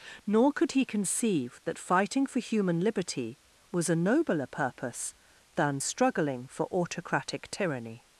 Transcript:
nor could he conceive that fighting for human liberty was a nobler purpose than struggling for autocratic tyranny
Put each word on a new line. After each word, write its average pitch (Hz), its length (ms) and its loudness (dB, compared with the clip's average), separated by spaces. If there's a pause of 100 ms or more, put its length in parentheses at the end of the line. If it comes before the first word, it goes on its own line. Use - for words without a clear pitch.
(240)
nor 226 260 6
could 285 220 0
he 269 120 4
conceive 190 800 0
that 160 120 -4
fighting 202 480 2
for - 140 -2
human 190 420 0
liberty 175 580 -2 (320)
was 175 180 0
a 170 60 4
nobler 185 520 2
purpose - 680 -4 (420)
than 143 260 0
struggling 143 680 -2
for - 220 -4
autocratic - 800 -2
tyranny 120 560 -6 (140)